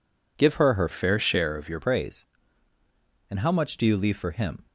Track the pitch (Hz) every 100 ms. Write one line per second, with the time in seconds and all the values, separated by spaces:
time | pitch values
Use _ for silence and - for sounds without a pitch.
0 | _ _ _ - 151 - 143 101 85 -
1 | 92 107 - 90 80 76 76 80 - 120
2 | 71 - _ _ _ _ _ _ _ _
3 | _ _ _ 101 139 180 147 - 113 101
4 | 104 98 87 80 95 - _